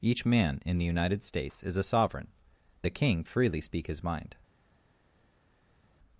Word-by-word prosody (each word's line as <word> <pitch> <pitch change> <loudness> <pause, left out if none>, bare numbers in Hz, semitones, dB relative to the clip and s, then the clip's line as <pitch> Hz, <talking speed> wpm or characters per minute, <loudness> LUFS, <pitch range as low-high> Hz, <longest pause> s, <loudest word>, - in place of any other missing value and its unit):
Each 120 +2 +2
man 110 - +3
in 90 +1 0
the 85 - 0
United 85 +4 0
States - - -2
is 95 0 -4
a 95 - +2
sovereign, 110 +2 +2 0.6
a - - +3
king 110 - +1
freely 115 -11 +1
speak 80 +1 -6
his 80 +1 -7
mind. 85 -2 -6
90 Hz, 145 wpm, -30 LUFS, 85-115 Hz, 0.6 s, man